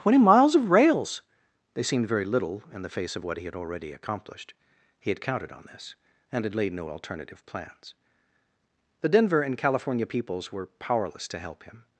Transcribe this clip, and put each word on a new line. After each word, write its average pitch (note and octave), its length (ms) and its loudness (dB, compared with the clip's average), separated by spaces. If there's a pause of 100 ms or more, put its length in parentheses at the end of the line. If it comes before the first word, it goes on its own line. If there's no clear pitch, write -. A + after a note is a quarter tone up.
Twenty A3+ 160 6
miles C4 380 8
of A#3+ 160 4
rails! G#3 500 4 (540)
They B2 80 -6
seemed A#2+ 240 -2
very G#2 180 -2
little G2+ 380 -4 (100)
in G2+ 80 -12
the F2+ 80 -10
face F#2 260 -6
of E2+ 80 -8
what E2+ 160 -6
he E2+ 60 -10
had E2+ 100 -10
already E2+ 380 -10
accomplished. - 600 -12 (460)
He - 100 -6
had F#2+ 100 -2
counted A2+ 320 -6
on C#2 200 -20
this, - 240 -20 (360)
and A#2 120 -2
had G#2 100 -6
laid G#2 180 -2
no F2 160 -8
alternative D#2 580 -12
plans. - 500 -14 (1040)
The E3 80 -2
Denver F3 340 4
and C3+ 160 -4
California B2+ 480 0
peoples G2 480 -6
were F#2+ 140 -8 (140)
powerless G#2+ 480 -2
to F2+ 100 -10
help E2 260 -14
him. A#2 220 -20 (140)